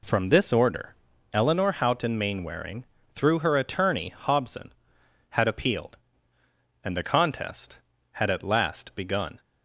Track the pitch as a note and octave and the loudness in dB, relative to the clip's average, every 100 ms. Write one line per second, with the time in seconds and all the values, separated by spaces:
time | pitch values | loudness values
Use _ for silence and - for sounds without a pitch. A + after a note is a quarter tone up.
0 | - G#2 F#2 E3 - A#2 A#2+ - - - | 2 0 4 4 6 4 4 0 -10 -18
1 | _ _ _ G#2+ B2 E3+ G3 - B2 B2 | _ _ _ 2 2 2 0 2 0 0
2 | A#2 A2+ G2+ G2 E2 E2 D#2+ G#2+ - _ | -2 0 -2 -2 -6 -8 -8 -10 -14 _
3 | _ - D3 E3 D#3+ C#3+ C3 - F#3+ A#2+ | _ 0 2 2 2 0 0 0 0 0
4 | F2 - - C#3+ B2 - - _ _ _ | -6 -6 0 0 0 -12 -14 _ _ _
5 | _ _ _ - A2+ - C3 F#2+ - - | _ _ _ 2 2 2 -2 -2 -6 -20
6 | _ _ _ _ _ _ _ _ G2+ F2+ | _ _ _ _ _ _ _ _ -6 -4
7 | - D3 E3+ - - - - - _ _ | 0 2 2 -2 -10 -10 -18 -20 _ _
8 | _ - G#2 F2+ F2+ A2 F2 - - - | _ -2 0 0 0 0 0 -6 -12 -10
9 | F#2+ G2 E2+ - _ _ | -4 -2 -2 -8 _ _